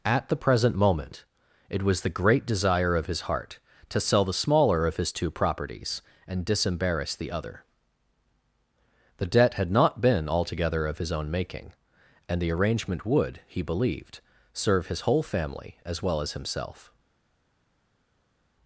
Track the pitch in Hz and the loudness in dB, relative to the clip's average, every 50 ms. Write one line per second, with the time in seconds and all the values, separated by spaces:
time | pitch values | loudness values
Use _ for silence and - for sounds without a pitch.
0 | _ 104 117 135 - - 160 - - 135 127 113 113 120 76 95 101 101 87 73 | _ 0 0 0 0 -2 -4 0 2 2 4 4 4 2 4 4 4 4 4 2
1 | 69 65 - - - _ _ _ _ _ _ _ _ _ - 95 98 98 95 - | -2 -8 -14 -18 -20 _ _ _ _ _ _ _ _ _ -4 0 2 2 2 2
2 | - 98 82 - 90 104 123 139 - 113 113 92 95 95 90 87 90 87 87 82 | 0 -4 -2 2 4 4 4 4 2 -2 -2 0 2 2 2 4 2 2 2 0
3 | 78 - 85 - - - 80 62 - - - - _ _ _ - - _ - 104 | 0 -2 -6 -6 -4 -4 -4 -4 -4 -10 -18 -20 _ _ _ -20 -20 _ -4 -2
4 | - - - 104 98 95 92 - - 151 147 156 151 113 90 80 82 82 78 - | 0 4 4 4 4 2 -2 -2 0 2 4 4 4 4 4 2 2 0 0 -2
5 | 87 - - - 92 82 - - 95 85 76 - 73 67 60 50 - - - - | -4 -4 -4 -4 -4 -4 -2 0 0 0 0 -4 -6 -10 -10 -10 -10 -10 -10 -10
6 | _ _ _ _ _ - 95 92 87 - 107 - - 101 90 82 92 90 85 76 | _ _ _ _ _ -8 -6 -6 -2 -2 -2 0 0 -2 -2 0 0 0 0 -2
7 | 69 - - - 80 69 78 80 69 53 50 - _ _ _ _ _ _ _ _ | -4 -6 -6 -8 -8 -6 -6 -6 -8 -8 -14 -16 _ _ _ _ _ _ _ _
8 | _ _ _ _ _ _ _ _ _ _ _ _ _ _ _ _ _ _ _ _ | _ _ _ _ _ _ _ _ _ _ _ _ _ _ _ _ _ _ _ _
9 | _ _ _ _ 98 87 - 117 123 123 - - 95 85 95 117 151 160 - - | _ _ _ _ -4 2 6 6 6 6 4 0 -2 2 4 4 4 4 2 2
10 | 101 127 120 85 78 73 76 87 85 - 87 80 85 82 82 80 78 78 78 - | 2 2 4 2 2 0 0 0 0 -2 -2 -2 -2 0 0 0 -2 -2 -4 -4
11 | 87 80 80 76 76 76 78 90 90 - - - - - - _ _ _ _ _ | -4 -4 -4 -4 -4 -2 -2 -4 -4 -4 -8 -14 -14 -14 -20 _ _ _ _ _
12 | _ _ _ _ _ - 87 90 87 82 82 82 98 107 117 110 - - 90 80 | _ _ _ _ _ -4 -2 0 0 0 2 2 2 2 2 0 -2 -4 -6 -4
13 | - 104 135 151 82 64 65 - - _ - 92 80 - 82 92 127 113 73 69 | -2 0 2 2 2 0 -4 -14 -20 _ -6 -6 -4 -2 -2 0 0 0 -2 -4
14 | 69 - - - _ _ _ _ _ _ _ - - 110 98 92 85 - 87 - | -10 -16 -20 -20 _ _ _ _ _ _ _ -4 0 2 2 2 0 -2 -8 -2
15 | - 117 127 156 151 - - 92 78 73 67 - - - - _ _ 87 87 - | 0 2 2 2 0 -2 -4 -4 -4 -4 -6 -10 -12 -16 -20 _ _ -8 -8 -4
16 | - 92 82 76 76 - - - 67 - - - 62 - - - - - _ _ | -2 -2 -2 -2 -4 -4 -8 -10 -10 -8 -8 -8 -8 -8 -12 -18 -20 -20 _ _
17 | _ _ _ _ _ _ _ _ _ _ _ _ _ _ _ _ _ _ _ _ | _ _ _ _ _ _ _ _ _ _ _ _ _ _ _ _ _ _ _ _
18 | _ _ _ _ _ _ _ _ _ _ _ _ _ | _ _ _ _ _ _ _ _ _ _ _ _ _